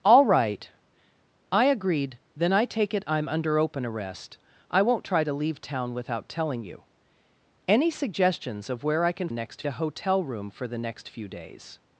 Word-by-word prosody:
"All 240 +8 +10
right," - - +3 0.8
I 245 - +6
agreed. 175 - +1 0.2
"Then 170 +4 +1
I 200 +4 +5
take 215 -3 -1
it 200 - -1
I'm 155 0 -1
under 155 -1 +1
open 145 -4 0
arrest. 105 -6 -8 0.3
I 190 - +6
won't 235 +3 +2
try 170 -5 +2
to 150 - -2
leave 150 +1 -3
town 125 -3 -4
without 120 -2 -5
telling 150 -7 -3
you. 95 - -14 0.8
Any 260 - +5
suggestions 180 - -1
of 125 0 -5
where 155 +3 +2
I 170 - +4
can 175 -1 -5
next 115 +4 -7
a 145 +3 -4
hotel 190 +5 0
room 105 -8 -7
for 125 +4 -7
the 120 0 -7
next 115 -1 -7
few 110 -3 -10
days?" - - -14
155 Hz, 180 wpm, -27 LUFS, 125-190 Hz, 0.8 s, All